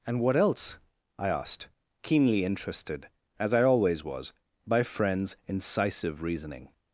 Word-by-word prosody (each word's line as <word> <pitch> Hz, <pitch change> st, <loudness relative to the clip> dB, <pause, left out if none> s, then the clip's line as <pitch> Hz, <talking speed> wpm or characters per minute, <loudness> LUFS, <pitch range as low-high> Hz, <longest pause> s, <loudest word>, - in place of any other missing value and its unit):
"And 120 Hz, +1 st, -2 dB
what 130 Hz, +3 st, +3 dB
else?" 195 Hz, +1 st, +2 dB, 0.4 s
I -, -, -3 dB
asked, -, -, -4 dB, 0.3 s
keenly 130 Hz, -10 st, +4 dB
interested, 95 Hz, +1 st, -5 dB, 0.3 s
as 105 Hz, +2 st, 0 dB
I 120 Hz, 0 st, +6 dB
always 110 Hz, -12 st, +4 dB
was, 65 Hz, -3 st, -9 dB, 0.3 s
by 115 Hz, +1 st, +3 dB
friend's 95 Hz, -4 st, -1 dB
incisive 95 Hz, -4 st, -1 dB
reasoning. 80 Hz, -5 st, -6 dB
100 Hz, 130 wpm, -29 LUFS, 85-120 Hz, 0.4 s, I